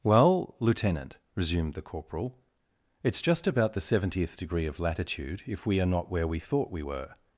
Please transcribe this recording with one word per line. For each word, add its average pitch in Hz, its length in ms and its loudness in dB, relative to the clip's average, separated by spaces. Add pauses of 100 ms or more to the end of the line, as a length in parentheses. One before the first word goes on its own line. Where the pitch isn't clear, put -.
"Well, 135 560 6
Lieutenant," 101 600 0 (160)
resumed 82 400 0
the 80 80 -8
Corporal, 82 560 -8 (640)
"it's - 180 0
just 170 240 0
about 120 280 2
the 98 80 -2
seventieth 95 540 0
degree 82 300 -2
of 76 140 -6
latitude, 82 680 -4
if - 220 -6
we 98 120 2
are 92 120 2
not 87 180 0
where 85 160 0
we 82 140 -2
thought 143 320 -2
we 85 100 -6
were." 71 380 -8 (220)